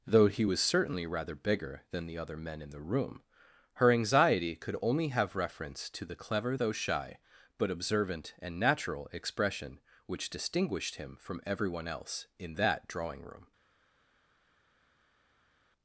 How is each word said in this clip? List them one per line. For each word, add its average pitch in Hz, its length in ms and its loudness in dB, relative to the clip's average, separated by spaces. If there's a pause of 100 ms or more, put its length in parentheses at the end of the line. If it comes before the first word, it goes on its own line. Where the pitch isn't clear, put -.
Though 104 220 8
he 104 180 2
was 92 160 2
certainly 87 460 2
rather 82 300 -4
bigger 73 560 -2
than 85 140 -4
the 82 120 -8
other 80 200 -6
men 80 240 -8
in 76 80 -12
the 71 120 -12
room, 107 400 -2 (520)
her 123 180 8
anxiety 113 640 4
could - 260 -4
only 147 280 2
have 110 260 0
reference 82 540 -4
to - 160 -8
the 85 100 -8
clever 113 400 -2
though 123 200 0
shy, 73 460 -2 (380)
but 101 140 2
observant 90 680 -2
and 87 220 -6
natural, 98 520 0
expression 85 680 -4 (240)
which - 260 -6
distinguished - 680 -4
him 69 220 -10
from - 280 -8
everyone 87 420 -2
else - 380 -8 (120)
in 82 160 -10
that 98 320 2
drawing 82 360 -6
room. - 240 -16 (2500)